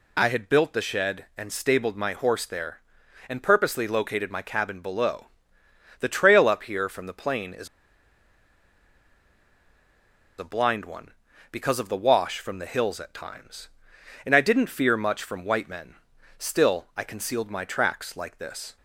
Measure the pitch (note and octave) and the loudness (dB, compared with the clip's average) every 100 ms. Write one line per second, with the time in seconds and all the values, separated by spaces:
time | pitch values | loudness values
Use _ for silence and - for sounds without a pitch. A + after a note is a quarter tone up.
0 | _ - A#2+ A#2+ G2+ C#3+ D#3+ A2+ - G#2 | _ -2 0 0 4 4 4 -2 -2 -2
1 | F#2+ G2 - - G#2 - - C3+ A#2 G2+ | -2 -4 -12 -14 -10 -4 2 2 2 -2
2 | G2+ F#2 B2+ A2+ - F2+ D#2+ - _ _ | -4 0 0 0 -4 -8 -8 -12 _ _
3 | _ - - B2+ - G3+ F#3 - A2 A2 | _ -20 -10 -4 4 4 4 -2 0 0
4 | G#2 G#2+ G2 F#2+ - G#2+ G2+ F#2+ F#2 F#2+ | 0 -4 -4 -6 -4 -4 -4 -6 -6 -2
5 | A#2+ - - _ _ _ _ _ - - | -2 -2 -14 _ _ _ _ _ -20 -6
6 | B2+ - F#3+ G#3 B2+ G2+ - G2 F#2+ - | -6 4 8 8 8 2 -2 -4 -4 -6
7 | F#2 - C#3 B2+ F#2 F2+ F#2 _ _ _ | -12 -8 -6 -4 -6 -12 -16 _ _ _
8 | _ _ _ _ _ _ _ _ _ _ | _ _ _ _ _ _ _ _ _ _
9 | _ _ _ _ _ _ _ _ _ _ | _ _ _ _ _ _ _ _ _ _
10 | _ _ _ - F2 G#2+ A#2+ A2 F2 E2 | _ _ _ -16 -6 2 2 2 -6 -14
11 | - _ _ - - - - B2 G2+ G2 | -16 _ _ -20 -14 -4 -2 0 -2 0
12 | A#2 A#2 F2 - - F#2+ F2 C3 A2+ F2 | 4 4 4 -8 -10 -10 -6 -2 -2 -4
13 | D#2+ - - - - - - - - - | -14 -14 -14 -16 -18 -20 -20 -20 -20 -20
14 | - - C3 C#3 C#3+ A#3+ A#3+ - C3 A2+ | -20 -14 4 4 6 2 0 2 2 2
15 | G#2+ G2+ - F#2+ F2+ A2 - F2+ C2+ - | 0 -4 -8 -10 -2 -2 -2 -14 -14 -20
16 | _ - - - - - C#3 F2 - - | _ -20 -20 -10 -4 4 4 2 -4 -10
17 | G2+ A2 - A#2 G#2 G2 F#2 - G#2+ - | -8 -10 -6 -6 -4 -8 -6 0 0 0
18 | - - E2+ _ D#2 - - - | -12 -10 -10 _ -12 -12 -16 -16